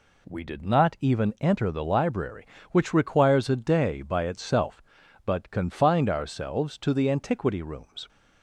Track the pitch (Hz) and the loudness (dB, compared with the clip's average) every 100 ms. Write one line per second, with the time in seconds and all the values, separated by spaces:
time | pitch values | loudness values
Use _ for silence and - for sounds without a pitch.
0 | _ _ - 87 80 73 85 127 165 - | _ _ -14 -12 -10 -10 0 2 2 2
1 | 135 117 104 - 151 202 98 78 78 104 | 0 2 0 0 0 2 0 -2 0 0
2 | 165 110 71 101 - - - 180 - 165 | 0 -4 -8 -10 -20 -20 0 0 2 0
3 | 147 151 139 139 123 127 117 165 117 69 | 2 4 4 4 2 -2 0 0 0 -4
4 | 73 87 85 90 - 120 80 - _ _ | -4 -2 -2 -6 0 0 0 -6 _ _
5 | _ _ - 92 - 110 87 - 147 170 | _ _ -4 -4 -4 -4 -4 2 4 4
6 | 120 76 73 - 69 92 151 - - 135 | 2 -2 -4 -8 -6 -4 -6 -4 -2 0
7 | 135 139 - 240 131 95 78 71 - - | 0 0 -2 -2 -2 -2 -8 -12 -14 -18
8 | - _ _ _ | -18 _ _ _